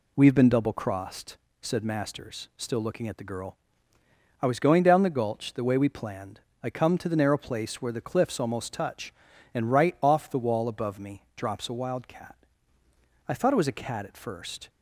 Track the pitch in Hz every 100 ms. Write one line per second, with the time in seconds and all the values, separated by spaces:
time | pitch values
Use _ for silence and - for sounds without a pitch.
0 | _ - 139 135 123 120 110 - - 95
1 | 95 - - - _ _ - 117 110 107
2 | 98 - 110 - - _ - 120 110 -
3 | 113 98 101 95 95 _ _ _ _ _
4 | _ _ _ _ 131 123 143 170 180 180
5 | 196 135 107 113 - - 123 131 139 -
6 | 107 95 98 107 _ _ 123 - 160 180
7 | 175 160 143 147 - 117 113 - 123 113
8 | - 180 175 - 120 117 - - 156 -
9 | - _ _ - _ 120 113 135 170 -
10 | 139 151 - 135 117 113 117 110 107 101
11 | 101 101 _ - 117 101 - 120 127 127
12 | - - - - _ _ _ _ _ _
13 | _ _ - - 254 277 143 - - 113
14 | 101 - - 87 - - - _